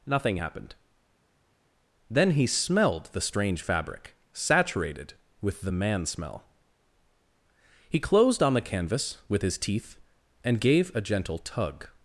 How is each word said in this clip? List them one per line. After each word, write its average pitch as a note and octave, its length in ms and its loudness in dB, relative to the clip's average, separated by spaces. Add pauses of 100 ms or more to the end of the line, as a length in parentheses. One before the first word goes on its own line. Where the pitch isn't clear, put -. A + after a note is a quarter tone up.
Nothing C#3 320 0
happened. - 400 -8 (1300)
Then E3 220 4
he C#3+ 140 4
smelled D3+ 600 0
the - 140 -6
strange G2+ 420 -2
fabric, - 540 -6 (160)
saturated D#2+ 840 0 (260)
with G2 220 -4
the F#2+ 100 -4
man F#2 360 0
smell. D2+ 380 -10 (1500)
He E3 100 2
closed A#3 420 4
on C#3 120 4
the A#2+ 80 2
canvas F#2 560 -4 (100)
with G2+ 140 0
his F#2+ 160 0
teeth - 400 -4 (440)
and A#2 180 0
gave D#3 340 2
a A#2 60 0
gentle F#2+ 380 -4
tug. D#2+ 500 -6 (160)